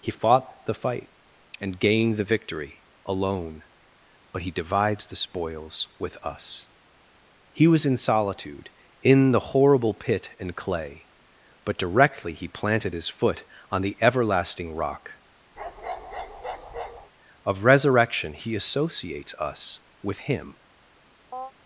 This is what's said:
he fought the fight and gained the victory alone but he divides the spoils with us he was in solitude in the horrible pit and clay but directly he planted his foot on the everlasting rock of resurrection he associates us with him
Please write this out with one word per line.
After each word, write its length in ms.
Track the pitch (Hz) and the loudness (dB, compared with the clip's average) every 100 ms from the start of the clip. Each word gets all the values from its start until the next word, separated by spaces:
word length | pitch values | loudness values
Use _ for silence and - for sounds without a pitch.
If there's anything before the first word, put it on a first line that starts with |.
he 100 | - | -6
fought 540 | - 113 131 - - | 0 4 4 2 -10
the 80 | - | -6
fight 360 | 107 127 120 - _ _ _ _ - | -4 -4 -4 -10 _ _ _ _ -8
and 180 | 98 92 | -8 2
gained 380 | 104 110 113 107 | 4 4 2 0
the 60 | |
victory 640 | 101 110 - 78 71 - _ _ | 0 -2 -2 -10 -10 -14 _ _
alone 580 | - 95 98 98 82 78 - _ _ _ _ _ _ | -6 -2 0 -2 -6 -12 -18 _ _ _ _ _ _
but 100 | 87 | -8
he 80 | 87 | -6
divides 560 | 87 80 98 104 104 | -6 -2 0 2 -2
the 100 | - | -4
spoils 720 | - - 90 82 80 78 - - _ | -6 -4 -6 -6 -8 -8 -6 -6 _
with 180 | 87 - | -8 -6
us 420 | 80 69 - - - _ _ _ _ _ _ _ _ | -10 -6 -6 -6 -10 _ _ _ _ _ _ _ _
he 160 | - 160 | 4 6
was 180 | 160 | 6
in 120 | 147 127 | 4 2
solitude 760 | - 110 101 95 73 71 - _ _ _ | 2 2 0 -4 -12 -14 -18 _ _ _
in 280 | - 135 135 | 6 8 8
the 200 | 117 - | 4 2
horrible 400 | 135 139 139 113 | 4 6 6 4
pit 380 | 104 - 98 - - | -2 -2 -2 -2 -10
and 160 | 92 | -8
clay 560 | - - 87 73 71 - _ _ _ _ _ | -6 -4 -4 -4 -12 -20 _ _ _ _ _
but 140 | - - | -6 -2
directly 560 | 90 101 143 - 87 | 0 6 4 4 -10
he 140 | 80 87 | -8 -12
planted 460 | - 104 110 98 | -4 0 2 0
his 160 | 85 - | -4 -6
foot 360 | - 113 - - - - | 0 0 0 -10 -20 -6
on 140 | 95 | -2
the 120 | 98 - | -2 4
everlasting 720 | 113 123 110 95 87 - 85 | 2 4 2 2 0 -4 -8
rock 460 | 80 76 76 - - _ _ _ - - - - - - - - - - - - - - - - _ - - | -4 -4 -6 -16 -20 _ _ _ -16 -16 -12 -12 -12 -12 -12 -14 -12 -12 -12 -14 -12 -12 -14 -20 _ -20 -6
of 220 | 104 95 110 | -4 0 4
resurrection 680 | 139 143 127 117 - 80 | 6 6 4 4 0 -6
he 220 | 76 117 | -8 -6
associates 800 | 107 - 135 160 - 92 73 69 | -2 -2 -2 -2 -6 -8 -8 -8
us 480 | - 73 69 - - _ _ | -6 -6 -4 -8 -8 _ _
with 180 | 98 92 | -8 -6
him 360 | - 104 71 - _ _ _ _ _ _ _ 254 262 _ | -4 -4 -4 -20 _ _ _ _ _ _ _ -12 -12 _